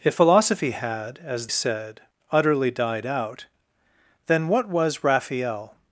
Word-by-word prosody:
If 155 - +2
philosophy 180 - +5
had, 115 +2 -7
as 120 -4 -6
said, 110 -1 -3 0.3
utterly 150 -4 +3
died 115 -2 -3
out, 130 -5 -5 0.8
then 160 0 +2
what 230 +3 +1
was 160 -4 -1
Raphael? 125 -5 -1
135 Hz, 120 wpm, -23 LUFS, 115-160 Hz, 0.8 s, philosophy